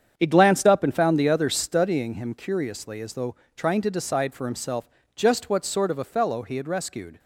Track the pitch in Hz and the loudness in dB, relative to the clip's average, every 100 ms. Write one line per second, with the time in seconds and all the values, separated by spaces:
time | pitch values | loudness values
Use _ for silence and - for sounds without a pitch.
0 | _ _ 165 160 196 196 202 196 147 147 | _ _ 4 6 6 6 4 4 2 2
1 | 165 156 143 156 147 - - 165 190 156 | 2 2 2 2 0 -2 -2 0 0 0
2 | 117 110 120 113 - 190 131 101 - 107 | -4 -6 -8 -8 -4 -4 -4 -8 -12 -10
3 | 110 - 123 - _ - 160 202 208 180 | -10 -6 -8 -8 _ -4 0 0 0 -4
4 | - 139 135 - 123 120 - 120 - _ | -2 -2 -2 -4 -8 -6 -6 -6 -8 _
5 | _ - 220 240 - 196 - 202 196 139 | _ 0 2 2 -2 -2 -2 -2 -2 -2
6 | 127 233 214 117 113 131 139 180 - 113 | -4 -2 0 -2 -6 -8 -4 -6 -6 -10
7 | 87 80 | -12 -16